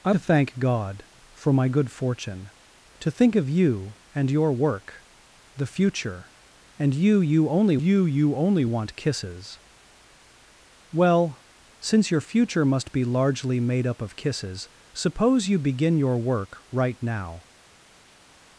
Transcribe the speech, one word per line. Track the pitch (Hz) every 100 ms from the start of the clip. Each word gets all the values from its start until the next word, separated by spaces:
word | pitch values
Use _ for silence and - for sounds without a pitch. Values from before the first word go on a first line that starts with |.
"I | 185
to | 196
thank | - 156 135 123
God | 127 120 98 98 - - -
for | - 156
my | 135 127
good | 135 127
fortune. | - 127 120 - 92 98 - - - - -
To | 160
think | - 247
of | 214 135
you | 165 175 107 98 - -
and | 143 135
your | 147 156
work!... | 120 147 98 - - - - - - - 131
The | 135
future! | - 196 - 113 90 - - - - - -
And | 143
you | 135 202 208
you | 160 156 151
only | 160 214 139
you | 160 196
you | 175 139 147
only | 135 175 190
want | 120 117 104
kisses." | - 156 135 95 87 98 - - - - - - - - - - - - - -
"Well, | 160 175 170 170 127 - - - -
since | - 220 196
your | 160
future | - 226 240 175
must | 139 131 -
be | 135
largely | 120 127 135 131 127 123
made | 120 127 123
up | 120
of | 107
kisses, | - 147 - 98 92 - - -
suppose | - 180 - 226 262 185
you | 196
begin | 139 127 160 160
your | 135 123
work | 117 120 98 - -
right | 123 127 117
now." | 117 110 90 85 - - _ - _ - _ _ _ _ -